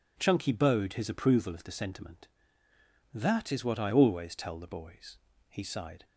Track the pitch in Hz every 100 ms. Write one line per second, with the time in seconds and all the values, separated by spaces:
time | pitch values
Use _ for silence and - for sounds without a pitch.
0 | _ _ - 180 - 107 143 117 98 -
1 | 107 98 131 123 95 85 - - 98 95
2 | 82 85 - _ _ _ _ _ _ _
3 | _ 117 135 226 - 131 120 113 104 120
4 | 127 87 85 - 90 82 85 87 82 -
5 | - - _ _ _ - 98 104 82 87
6 | _